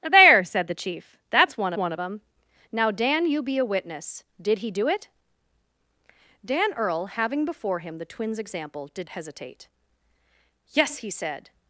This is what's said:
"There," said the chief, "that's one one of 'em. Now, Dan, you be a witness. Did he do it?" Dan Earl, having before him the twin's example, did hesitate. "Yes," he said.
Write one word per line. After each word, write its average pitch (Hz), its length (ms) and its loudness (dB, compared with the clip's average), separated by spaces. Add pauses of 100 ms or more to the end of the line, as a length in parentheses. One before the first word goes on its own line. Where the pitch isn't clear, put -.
"There," 320 400 10
said 175 240 -2
the 175 80 -4
chief, - 420 -10 (120)
"that's 320 280 4
one 190 180 -2
one 180 160 -2
of 165 80 -6
'em. 190 240 -8 (500)
Now, 220 200 2
Dan, 277 340 0
you 302 160 0
be 269 160 -2
a 262 60 2
witness. 175 600 -6 (160)
Did 202 180 0
he 214 120 -6
do 202 180 0
it?" 392 200 -2 (1400)
Dan 320 300 -2
Earl, 185 320 -2
having 233 400 -2
before 196 340 -4
him 160 180 -12
the 165 80 -10
twin's 220 320 -6
example, 151 500 -10
did 180 220 -10
hesitate. 156 580 -14 (1040)
"Yes," 285 260 0
he 214 140 -10
said. - 400 -8 (180)